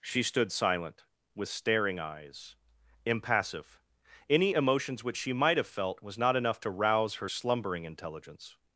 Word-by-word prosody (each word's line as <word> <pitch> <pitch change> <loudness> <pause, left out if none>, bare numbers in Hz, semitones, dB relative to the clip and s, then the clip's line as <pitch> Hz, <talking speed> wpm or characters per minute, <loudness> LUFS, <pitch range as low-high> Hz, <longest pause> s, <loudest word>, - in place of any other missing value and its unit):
She 125 - 0
stood 120 -3 +1
silent, 85 -2 -1 0.3
with - - -5
staring 100 -4 +1
eyes; 75 -3 -11 0.5
impassive, 115 -2 -1 0.5
any 185 +7 +5
emotions 135 -4 +1
which 120 - -4
she 130 - -2
might 155 +6 +4
have - - +1
felt 95 -2 -5
was 100 +1 -12
not 125 +2 +4
enough 115 -3 0
to - - -3
rouse 110 +2 +2
her 95 - -7
slumbering 100 -6 -2
intelligence. 80 -1 -13
110 Hz, 150 wpm, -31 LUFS, 95-125 Hz, 0.5 s, any